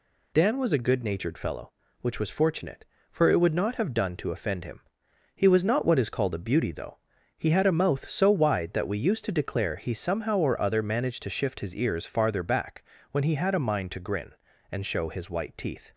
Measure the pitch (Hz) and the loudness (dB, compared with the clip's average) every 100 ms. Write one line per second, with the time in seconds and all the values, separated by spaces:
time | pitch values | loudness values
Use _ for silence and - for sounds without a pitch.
0 | _ _ _ 147 190 262 254 143 117 127 | _ _ _ 2 2 0 0 0 2 0
1 | 113 98 87 82 82 64 60 _ _ _ | 0 -2 -4 -4 -6 -6 -10 _ _ _
2 | 123 - 104 - 160 - 82 - - _ | -6 -4 -6 0 0 0 -10 -12 -20 _
3 | _ - 165 165 175 160 208 247 196 117 | _ 2 4 6 4 2 -2 -2 -2 0
4 | 95 90 90 80 110 95 87 - _ _ | -2 -4 -6 -4 -4 -4 -6 -12 _ _
5 | _ _ _ _ 190 185 185 285 - 151 | _ _ _ _ 6 6 4 2 4 2
6 | 110 - 98 87 110 147 107 73 - - | 2 0 -2 -2 0 0 0 -6 -10 -12
7 | _ _ _ _ 156 175 196 165 190 139 | _ _ _ _ 2 4 4 4 2 0
8 | - - 196 196 151 104 85 110 69 104 | -4 2 4 6 4 2 0 -2 -2 0
9 | 139 220 - 165 - 127 92 78 - 113 | 0 0 -2 -2 -2 -2 -2 -2 -4 -2
10 | - 208 214 202 151 120 101 110 107 113 | -2 -2 0 0 2 2 2 0 0 -2
11 | 127 - - - 135 - 95 - 117 85 | -2 -4 -8 -2 -4 -4 -8 -2 -2 -2
12 | - - 110 101 90 123 - - _ - | -4 0 0 0 -2 -2 -4 -14 _ -20
13 | _ 143 143 143 185 190 120 104 92 92 | _ -2 0 0 0 0 0 -2 -2 -8
14 | 92 98 - - _ _ _ 98 95 95 | -4 -4 -4 -18 _ _ _ -6 -2 -2
15 | 80 95 85 85 78 - 95 69 - | -2 -4 -4 -6 -6 -6 -8 -8 -14